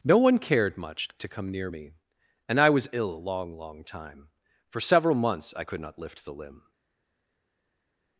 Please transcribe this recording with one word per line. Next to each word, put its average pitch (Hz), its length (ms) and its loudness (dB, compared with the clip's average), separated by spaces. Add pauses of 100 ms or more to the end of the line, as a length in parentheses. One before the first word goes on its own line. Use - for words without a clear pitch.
No 156 140 6
one 254 220 6
cared 107 400 2
much 80 300 -8 (100)
to - 80 -8
come 95 240 -8
near 95 180 -6
me, 78 240 -12 (560)
and 123 120 2
I 151 100 8
was 143 240 2
ill 113 180 -2
a 82 140 -12
long 92 320 -6
long 78 260 -14
time; 73 460 -16 (400)
for 117 100 -6
several 165 360 4
months 113 420 0
I 87 80 -8
could 87 180 -8
not 78 180 -12
lift - 280 -12
the 73 80 -12
limb. 71 320 -16 (1500)